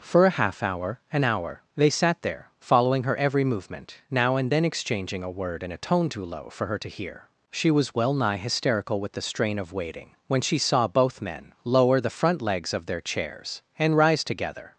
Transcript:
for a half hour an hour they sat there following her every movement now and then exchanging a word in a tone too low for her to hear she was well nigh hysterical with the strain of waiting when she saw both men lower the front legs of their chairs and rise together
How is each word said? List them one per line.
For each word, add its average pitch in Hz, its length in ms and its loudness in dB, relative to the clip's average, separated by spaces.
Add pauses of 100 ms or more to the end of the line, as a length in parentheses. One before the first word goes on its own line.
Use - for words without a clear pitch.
for 180 240 4
a 185 120 2
half 104 260 0
hour 95 360 -4 (140)
an 143 100 2
hour 92 380 -2 (160)
they 147 140 4
sat 170 320 0
there 82 260 -6 (100)
following 127 440 4
her 127 120 0
every 139 280 0
movement 104 640 -6
now 127 260 2
and 131 140 0
then 151 160 2
exchanging 98 580 -4
a 92 80 -6
word 90 320 -6
in 90 100 -8
a 85 60 -10
tone 175 300 0
too 104 160 -6
low 78 260 -10
for - 180 -6
her 101 120 -4
to - 80 -10
hear - 400 -12 (240)
she - 180 0
was 147 240 2
well 120 200 2
nigh 107 240 0
hysterical 107 640 -2
with 101 100 -8
the - 160 -6
strain 107 320 -2
of 90 140 -8
waiting 82 420 -8 (120)
when 131 140 2
she 151 160 0
saw 123 300 2
both 127 340 2
men 78 300 -10 (140)
lower 127 340 6
the 113 160 -4
front 165 260 2
legs 98 300 -2
of 90 140 -4
their 87 160 -4
chairs - 600 -8 (160)
and 156 200 2
rise 156 260 4
together 80 440 -6 (100)